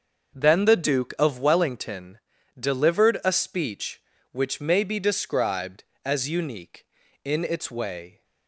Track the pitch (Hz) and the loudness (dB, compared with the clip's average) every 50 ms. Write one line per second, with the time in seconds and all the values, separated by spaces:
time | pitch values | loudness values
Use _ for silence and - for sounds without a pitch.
0 | _ _ _ _ _ _ _ 139 127 151 165 185 208 208 220 185 147 151 139 127 | _ _ _ _ _ _ _ 2 4 4 6 6 6 4 4 4 4 2 2 2
1 | 123 _ - - 147 151 131 127 131 147 160 180 175 139 127 - - 123 104 92 | 0 _ 0 2 2 2 2 2 2 2 4 4 2 0 -2 -8 -8 -10 -8 -10
2 | 90 90 98 - _ _ _ _ _ _ _ 135 120 139 135 127 143 160 170 185 | -10 -16 -20 -20 _ _ _ _ _ _ _ -6 -4 -2 0 2 2 2 4 4
3 | 214 226 220 - - 185 180 - - - - 185 156 120 101 _ - - - _ | 4 4 4 2 -2 0 0 0 -4 -4 -4 -4 -4 -4 -6 _ -10 -12 -12 _
4 | _ _ _ _ _ _ - 131 135 135 - - 147 151 175 196 208 180 214 208 | _ _ _ _ _ _ -4 -4 -4 -4 -4 -6 -2 0 0 0 0 -2 -4 -2
5 | 180 208 202 - - - - 131 117 104 95 92 92 92 92 - _ _ _ _ | -2 -2 -2 -2 -6 -2 0 0 0 0 -2 -4 -6 -8 -12 -16 _ _ _ _
6 | _ 135 147 135 120 139 160 175 170 147 117 98 85 _ - - _ _ _ _ | _ -4 -4 -2 -2 -4 -4 -4 -4 -4 -8 -10 -14 _ -20 -20 _ _ _ _
7 | _ _ _ _ _ 139 147 160 175 156 170 160 - - 123 117 113 101 90 87 | _ _ _ _ _ -4 -2 -2 0 -2 -4 -6 -6 -8 -6 -4 -4 -4 -6 -8
8 | 85 90 98 _ _ _ _ _ _ | -12 -14 _ _ _ _ _ _ _